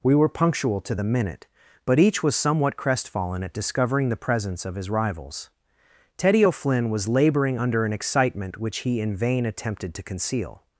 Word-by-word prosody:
We 130 +2 +6
were 155 +1 +6
punctual 155 -12 0
to 95 - -5
the 105 - -4
minute, 110 -6 -2 0.4
but 130 +4 +4
each 190 -1 +5
was 150 - +3
somewhat 145 -2 +1
crestfallen 95 -8 -2
at 95 - -9
discovering 130 +5 0
the 115 - -1
presence 100 -7 -3
of 95 0 -8
his 100 0 -7
rivals. 100 -11 -4 0.7
Teddy 200 +3 +5
O'Flynn 135 - +2
was 110 -1 -2
laboring 135 0 +3
under 120 -2 0
an 105 - -2
excitement 105 -4 -1
which 110 -1 -4
he 125 -2 -2
in 110 -1 -3
vain 120 +4 0
attempted 105 -5 -6
to 100 - -10
conceal. 95 - -5
115 Hz, 180 wpm, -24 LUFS, 100-135 Hz, 0.7 s, We